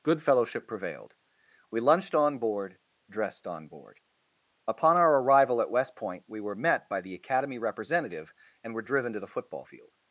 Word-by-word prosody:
Good 155 0 +1
fellowship 130 -6 +2
prevailed. - - -9 0.6
We 115 +1 -2
lunched 170 +8 +3
on 150 -3 +3
board, 100 -5 -4 0.3
dressed - - -4
on 80 -1 -9
board. - - -20 0.7
Upon 160 +1 +4
our 160 -6 +6
arrival 135 -2 +6
at - - -2
West 125 0 0
Point 90 -4 -8
we 110 - -11
were 105 -1 -6
met - - +1
by 95 - -2
the 95 0 -11
Academy 130 +5 -2
representative 115 - -3 0.3
and 115 0 -9
were 115 - -4
driven 130 -1 -1
to 105 - -6
the 100 - -11
football - - -9
field. - - -24
120 Hz, 180 wpm, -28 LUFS, 105-145 Hz, 0.7 s, our